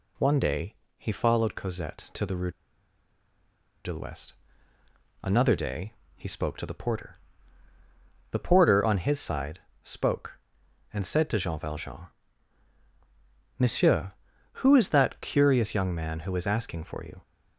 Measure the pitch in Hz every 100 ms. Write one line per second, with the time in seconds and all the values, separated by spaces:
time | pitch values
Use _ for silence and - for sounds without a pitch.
0 | _ _ 135 147 78 73 92 _ _ _
1 | - - 117 117 113 - 95 87 78 -
2 | - - 95 92 90 - _ _ _ _
3 | _ _ _ _ _ _ _ _ - 78
4 | 69 - - _ _ _ _ _ _ _
5 | _ _ 95 107 131 85 71 67 95 _
6 | _ _ 101 - 80 - 82 - - 113
7 | - - - _ - - - - - _
8 | - - _ - - 180 147 101 113 98
9 | 92 147 - 76 71 80 _ _ - -
10 | 127 92 - - _ _ _ _ _ 104
11 | 95 156 156 107 90 78 78 76 67 62
12 | 85 _ _ _ _ _ _ _ _ _
13 | _ _ _ _ _ - 123 - 170 90
14 | 87 _ _ _ _ - 262 285 196 147
15 | 131 - - 143 143 131 107 104 92 85
16 | 80 80 87 90 95 110 - 82 - 50
17 | 80 90 _ _ _